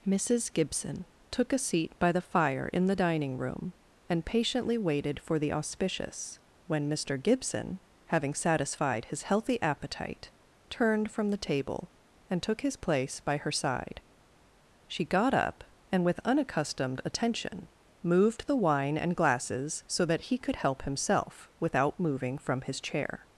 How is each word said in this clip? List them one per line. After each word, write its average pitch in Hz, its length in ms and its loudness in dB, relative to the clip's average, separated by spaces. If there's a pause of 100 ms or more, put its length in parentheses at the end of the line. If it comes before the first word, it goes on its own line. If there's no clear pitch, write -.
Missus 202 460 2
Gibson - 560 -2 (240)
took - 240 0
a - 60 2
seat - 400 0
by 175 120 6
the 180 140 0
fire 135 480 0
in 180 140 4
the 196 80 2
dining 160 440 0
room, 131 360 -6 (360)
and 170 160 0
patiently 233 520 0
waited 147 420 0
for 160 200 -2
the 147 120 0
auspicious - 880 -4 (280)
when 147 200 0
Mister 147 300 -2
Gibson, 175 640 0 (240)
having 151 280 0
satisfied 143 720 0
his - 180 -8
healthy 226 380 0
appetite, - 720 -6 (380)
turned 214 420 2
from 208 200 0
the 202 60 0
table, - 540 -2 (380)
and 180 120 0
took 220 200 -2
his 277 160 -2
place 139 420 0
by 147 200 -2
her 151 120 -2
side. - 500 -4 (880)
She - 160 -6
got 208 300 2
up, - 320 0 (260)
and 180 140 2
with 175 180 2
unaccustomed 151 800 0
attention 202 640 -4 (340)
moved 185 460 4
the 285 80 2
wine 151 420 2
and 170 200 0
glasses 135 680 0
so - 200 2
that 160 160 2
he - 160 -2
could 262 180 -4
help 139 280 -2
himself - 760 -2
without 147 400 2
moving 135 380 0
from 127 240 -2
his 131 180 -6
chair. - 460 -4 (120)